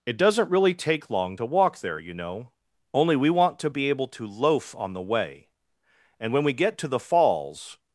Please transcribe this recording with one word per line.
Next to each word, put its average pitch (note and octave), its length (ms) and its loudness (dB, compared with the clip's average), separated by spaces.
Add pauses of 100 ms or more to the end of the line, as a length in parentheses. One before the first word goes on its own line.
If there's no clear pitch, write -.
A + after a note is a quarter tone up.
It A#2 120 -4
doesn't G3+ 320 4
really F#3 240 4
take D#3 360 -2
long F#2+ 280 -2
to A#2 100 -6
walk F3 340 0
there, E2 200 -6
you E2+ 160 -12
know, F2+ 380 -10 (420)
only D#3 220 4
we C#3 140 4
want F3 300 2
to D#3 100 -2
be C#3 200 -2
able C3+ 200 -2
to A#2+ 180 -10
loaf B2 500 0
on F#2+ 180 -6
the F#2 80 -6
way, F#2 460 -4 (720)
and A2+ 120 -4
when C#3+ 120 2
we C#3+ 80 2
get F3+ 260 0
to D#3 100 -6
the B2+ 120 0
falls." E2+ 760 0 (160)